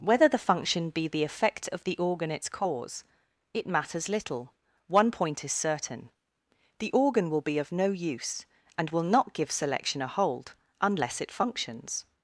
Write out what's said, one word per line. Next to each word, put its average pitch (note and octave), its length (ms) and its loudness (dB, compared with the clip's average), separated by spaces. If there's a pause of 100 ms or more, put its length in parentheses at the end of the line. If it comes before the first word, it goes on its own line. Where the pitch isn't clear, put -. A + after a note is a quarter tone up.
Whether A#3+ 260 6
the C4 120 4
function E3+ 500 0
be D#3+ 180 -2
the D3+ 160 0
effect - 440 -2
of - 160 -6
the F#3 160 -2
organ F3 320 -2
its - 180 -6
cause, D3 540 -4 (500)
it - 140 -4
matters E3 420 -2
little; D3 420 -4 (360)
one G#3 240 6
point D#3 340 -2
is C3+ 60 -6
certain D3+ 580 -4 (720)
the A3 120 -6
organ A#3+ 380 4
will D#3 120 2
be D3 180 0
of D3 120 -4
no F#3+ 200 2
use E3+ 560 -4 (320)
and D#3+ 100 -2
will E3 160 0
not A3 300 2
give - 180 -2
selection C#3 500 -2
a C3 60 -2
hold C3+ 480 -2 (240)
unless F#3 400 0
it - 100 -6
functions. - 760 -4 (180)